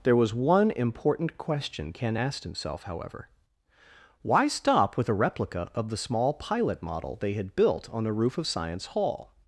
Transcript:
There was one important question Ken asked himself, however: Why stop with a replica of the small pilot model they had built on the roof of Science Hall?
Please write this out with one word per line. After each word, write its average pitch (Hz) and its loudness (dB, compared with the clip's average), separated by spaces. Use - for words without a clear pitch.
There 123 6
was 113 4
one 175 4
important 147 -2
question 139 -6
Ken 113 -2
asked 127 -4
himself, 76 -8
however: - -10
Why 131 2
stop 233 2
with 123 0
a 110 4
replica 98 0
of 110 -2
the 113 -4
small 120 0
pilot 180 -2
model 80 -6
they 101 -2
had 101 -6
built 185 2
on 113 -4
the 110 0
roof 113 2
of 165 -4
Science - -4
Hall? - -4